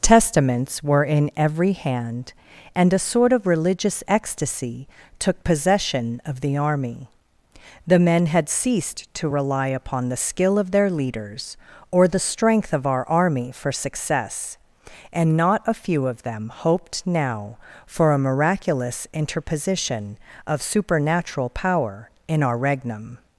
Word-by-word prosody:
Testaments 145 Hz, -, +5 dB
were 145 Hz, 0 st, +4 dB
in 150 Hz, 0 st, +2 dB
every 155 Hz, +5 st, +2 dB
hand, 125 Hz, -7 st, -5 dB, 0.4 s
and 180 Hz, 0 st, +5 dB
a 190 Hz, -, +4 dB
sort 240 Hz, +6 st, +3 dB
of 250 Hz, -5 st, +3 dB
religious 180 Hz, +3 st, +1 dB
ecstasy 135 Hz, -, -2 dB, 0.3 s
took 185 Hz, -2 st, -1 dB
possession 145 Hz, -, +1 dB
of 140 Hz, -4 st, -8 dB
the 145 Hz, -1 st, -1 dB
army. 135 Hz, -5 st, -3 dB, 0.7 s
The 180 Hz, 0 st, +6 dB
men 170 Hz, 0 st, +5 dB
had 165 Hz, -1 st, +1 dB
ceased 230 Hz, 0 st, -1 dB
to 160 Hz, -, -3 dB
rely 140 Hz, -2 st, -1 dB
upon 130 Hz, -1 st, -4 dB
the 125 Hz, -, -4 dB
skill 190 Hz, +9 st, +1 dB
of 200 Hz, -3 st, -1 dB
their 200 Hz, 0 st, +4 dB
leaders 110 Hz, -, -6 dB, 0.3 s
or 180 Hz, 0 st, +6 dB
the 190 Hz, +2 st, 0 dB
strength 220 Hz, -1 st, +2 dB
of 145 Hz, -3 st, -1 dB
our 130 Hz, -2 st, 0 dB
army 160 Hz, -8 st, +1 dB
for 140 Hz, +1 st, -5 dB
success, -, -, -3 dB, 0.6 s
and 165 Hz, -2 st, +2 dB
not 185 Hz, +6 st, +3 dB
a 225 Hz, -, +2 dB
few 170 Hz, -11 st, -2 dB
of 125 Hz, -2 st, -5 dB
them 110 Hz, -2 st, -8 dB
hoped 170 Hz, +1 st, -1 dB
now 125 Hz, -, -3 dB, 0.3 s
for 160 Hz, -3 st, +3 dB
a 145 Hz, -, +3 dB
miraculous 135 Hz, -1 st, 0 dB
interposition 155 Hz, -, -3 dB, 0.3 s
of 150 Hz, -4 st, -2 dB
supernatural 165 Hz, -7 st, 0 dB
power 125 Hz, -, -2 dB, 0.2 s
in 155 Hz, -2 st, 0 dB
our 120 Hz, -4 st, +1 dB
regnum. 120 Hz, -3 st, -4 dB
150 Hz, 140 wpm, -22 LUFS, 130-180 Hz, 0.7 s, The